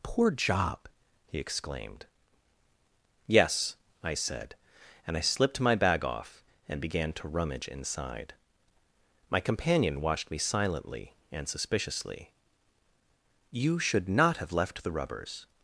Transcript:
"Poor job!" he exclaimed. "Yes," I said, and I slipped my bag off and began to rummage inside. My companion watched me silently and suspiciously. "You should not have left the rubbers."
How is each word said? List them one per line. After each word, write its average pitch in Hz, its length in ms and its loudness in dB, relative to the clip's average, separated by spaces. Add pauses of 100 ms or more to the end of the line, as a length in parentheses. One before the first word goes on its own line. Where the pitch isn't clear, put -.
"Poor 233 280 4
job!" 95 580 0 (380)
he - 100 -6
exclaimed. 64 680 -8 (1200)
"Yes," - 480 6 (260)
I 80 140 -2
said, - 400 -6 (500)
and 82 100 -4
I 80 60 -2
slipped - 380 2
my 123 160 4
bag 90 280 4
off 60 400 -8 (240)
and 73 140 -4
began 80 320 -2
to - 140 -10
rummage 76 400 -2
inside. 65 680 -8 (960)
My 92 100 2
companion 117 600 2
watched 78 300 0
me 76 80 -4
silently 82 760 -2 (160)
and 73 160 -6
suspiciously. - 840 -4 (1200)
"You 151 280 0
should 95 300 0
not 156 280 4
have 87 180 -6
left 87 300 0
the 90 80 -4
rubbers." - 540 -6 (180)